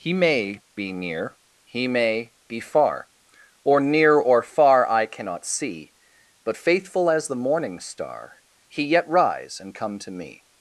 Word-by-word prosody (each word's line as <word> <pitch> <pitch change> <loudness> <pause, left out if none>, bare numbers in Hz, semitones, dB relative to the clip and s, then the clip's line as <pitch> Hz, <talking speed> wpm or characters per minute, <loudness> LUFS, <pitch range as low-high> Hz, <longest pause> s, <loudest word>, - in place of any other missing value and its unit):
He 170 - -3
may 145 - +1
be 100 -2 -7
near, 90 -3 -7 0.3
he 125 +1 -4
may 115 -2 -1
be 115 0 -9
far, - - 0 0.5
Or 140 0 +5
near 150 +2 +5
or 125 -4 +4
far 135 -2 +5
I 110 -1 +2
cannot - - -10
see, 80 -3 -5 0.5
But 110 - -4
faithful 180 0 +1
as 155 -1 0
the 135 - -6
morning 125 - -3
star - - -12 0.3
He - - -4
yet 165 +3 +2
rise 180 +2 +1
and 95 0 -16
come 105 -2 -7
to - - -13
me. 90 -1 -15
125 Hz, 160 wpm, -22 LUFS, 110-155 Hz, 0.5 s, Or